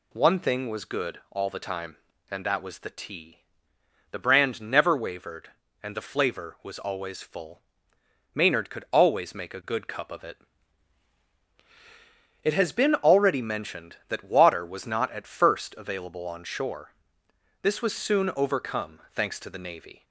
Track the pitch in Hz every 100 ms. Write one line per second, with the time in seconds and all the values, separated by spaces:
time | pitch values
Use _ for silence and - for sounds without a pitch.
0 | _ 113 147 185 151 127 127 110 - 107
1 | 87 - _ 98 98 95 - 90 82 78
2 | _ _ _ 95 98 98 92 - - -
3 | - 92 80 80 _ _ _ _ _ _
4 | _ 101 120 135 135 107 110 135 165 143
5 | 110 90 - 82 - _ _ _ 107 104
6 | - 143 139 95 85 - 98 - 101 98
7 | 95 95 - 90 80 87 _ _ _ _
8 | _ _ _ 139 180 123 101 - - 139
9 | 175 104 90 101 90 95 92 113 98 -
10 | 85 85 82 - _ _ _ _ _ _
11 | _ _ _ _ _ _ _ - - -
12 | - _ _ _ 156 151 170 - 285 302
13 | 151 196 202 147 113 107 104 87 85 -
14 | _ 110 95 120 165 87 87 95 117 113
15 | 127 110 - - 170 107 - - 104 95
16 | 90 87 87 85 87 - 135 76 71 _
17 | _ _ _ _ _ _ 196 208 226 -
18 | - 202 190 139 139 135 - 123 80 80
19 | - - 104 - 98 92 90 85 - -
20 | _